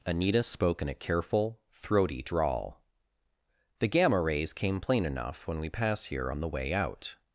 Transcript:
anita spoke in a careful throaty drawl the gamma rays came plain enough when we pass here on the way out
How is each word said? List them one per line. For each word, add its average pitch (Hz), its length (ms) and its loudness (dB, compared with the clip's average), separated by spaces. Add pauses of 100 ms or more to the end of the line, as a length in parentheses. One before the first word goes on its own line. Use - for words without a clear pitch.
anita 92 380 2
spoke - 400 0
in 71 60 -2
a 69 60 -4
careful 107 640 -2 (120)
throaty 85 500 0
drawl 67 600 -2 (960)
the 113 80 2
gamma 147 320 6
rays 80 340 2
came 95 260 0
plain 104 280 2
enough 65 420 -4
when 82 120 -2
we 80 100 -4
pass 107 360 -2
here 65 260 -4
on 69 100 -4
the 82 80 -2
way 71 260 -2
out 82 420 -4 (180)